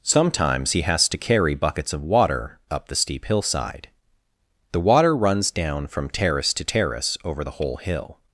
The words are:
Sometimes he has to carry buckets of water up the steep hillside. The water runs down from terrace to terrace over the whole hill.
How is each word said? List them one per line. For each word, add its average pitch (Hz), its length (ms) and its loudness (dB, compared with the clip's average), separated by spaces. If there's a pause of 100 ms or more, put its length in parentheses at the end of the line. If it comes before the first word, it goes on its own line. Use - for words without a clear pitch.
Sometimes 73 680 2
he 90 100 2
has 80 280 2
to - 80 -2
carry 90 360 2
buckets 76 400 -2
of 76 80 -6
water 78 580 0 (100)
up 73 180 -6
the 67 80 -10
steep - 300 -4
hillside. - 640 -4 (800)
The - 80 0
water 147 360 6
runs 101 360 2
down 73 360 -4
from 69 220 -6
terrace 73 440 0
to - 100 -6
terrace 73 600 -2
over 76 200 -4
the 69 100 -6
whole 65 260 -4
hill. - 420 -6 (140)